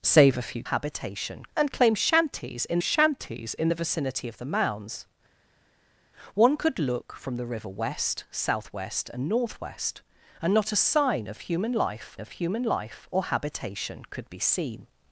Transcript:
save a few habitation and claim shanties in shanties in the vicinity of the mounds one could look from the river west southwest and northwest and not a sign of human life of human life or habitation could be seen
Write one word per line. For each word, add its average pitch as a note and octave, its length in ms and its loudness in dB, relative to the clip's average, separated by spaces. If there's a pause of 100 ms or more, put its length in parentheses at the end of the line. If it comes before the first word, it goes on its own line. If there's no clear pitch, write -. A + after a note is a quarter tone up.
save C#3 340 8
a B2+ 40 -4
few A#2 240 -8
habitation B2 760 -6 (140)
and D4+ 160 2
claim A3+ 220 6
shanties - 720 0
in F3 140 2
shanties C4+ 760 0
in D#3+ 140 2
the E3+ 60 4
vicinity C#3+ 540 -2
of - 80 -10
the B2 80 -8
mounds C3 600 -4 (1300)
one B3 200 8
could D#4 220 2
look B2 360 0
from B2 220 -4
the A#2+ 100 -2
river A2+ 220 -4
west A2+ 640 -4
southwest - 800 -4
and B2+ 160 -2
northwest - 760 -4 (400)
and F3+ 120 2
not G#3+ 180 2
a G#3+ 40 -2
sign G#3 520 2
of G#2 120 -8
human F#3+ 320 -2
life A2 480 -2
of G#2+ 120 -10
human F#3+ 320 -2
life A#2 480 -2
or F3+ 140 0
habitation A2 880 -4
could - 180 -8
be F2+ 100 -12
seen B2 480 -2 (240)